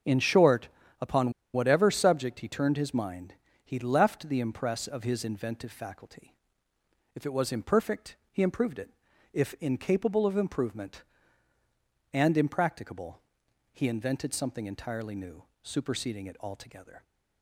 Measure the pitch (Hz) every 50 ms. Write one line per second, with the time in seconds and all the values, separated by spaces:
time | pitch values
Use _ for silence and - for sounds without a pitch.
0 | _ 151 135 131 - - - 196 175 147 127 117 - - _ _ _ - _ _
1 | 127 - - 135 127 123 120 _ _ _ - 123 120 127 139 165 208 202 - -
2 | - 185 170 143 127 123 - - - 110 - - 143 143 147 143 147 135 - 120
3 | 107 92 90 87 92 90 - _ _ _ _ _ _ _ 131 123 120 120 131 151
4 | 196 214 - - 165 151 139 127 120 113 107 - - 120 113 - - - 143 123
5 | 107 120 123 113 - 110 107 101 - 113 117 117 - 117 - - 120 98 101 -
6 | - - - - - _ _ _ _ _ _ _ _ _ _ _ _ _ _ _
7 | _ _ _ 135 - 147 131 131 131 - 131 113 - - 196 220 - - 208 -
8 | _ - - _ _ _ _ - 190 185 - - 240 226 135 98 95 - _ _
9 | _ _ _ _ _ _ - - 139 - - _ 170 135 131 123 - - 185 190
10 | - 226 190 214 214 202 190 208 196 180 - - 127 113 - 113 98 92 - -
11 | - _ _ _ _ _ _ _ _ _ _ _ _ _ _ _ _ _ _ _
12 | _ _ - 135 143 160 165 156 151 147 - - 175 160 - - - - 87 92
13 | 87 - 147 - _ _ _ _ _ _ _ _ _ _ _ - 147 123 117 110
14 | 107 127 135 - - 131 - - 143 123 - 123 107 98 101 - - 120 113 113
15 | 110 107 104 98 92 90 80 80 - _ _ _ _ - - 151 127 - 123 -
16 | - 127 110 101 95 95 87 - - 101 98 - - - - 95 90 - - -
17 | _ _ _ _ _ _ _ _